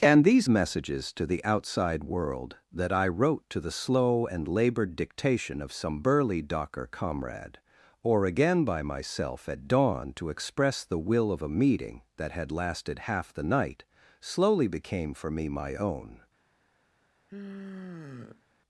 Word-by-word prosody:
And 145 0 +10
these 240 +2 +7
messages 80 - +1
to - - -3
the 90 -2 -1
outside 90 -7 0
world 65 -7 -4 0.2
that 90 +2 -2
I 95 0 +3
wrote 85 - +2
to - - -4
the - - -6
slow 125 -2 +2
and 85 -7 -5
labored 110 -6 +1
dictation 70 - -1
of 70 -3 -9
some 75 +1 -5
burly 125 - +3
docker 65 -3 -5
comrade, 65 -5 -7 0.4
or 110 -4 +4
again 155 - +4
by 80 - -1
myself 70 -2 -6
at 70 - -8
dawn 125 - +3
to - - -6
express 140 -2 0
the 90 - -3
will 110 +5 +2
of 90 - -4
a 75 - -4
meeting 130 - +1
that - - -6
had 70 - -6
lasted 85 +1 -5
half - - -3
the - - -7
night - - 0 0.3
slowly 200 +3 +3
became 80 -8 -5
for 80 - -7
me 80 0 -3
my 70 -2 -6
own. 100 -6 -6
90 Hz, 150 wpm, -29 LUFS, 75-120 Hz, 0.4 s, And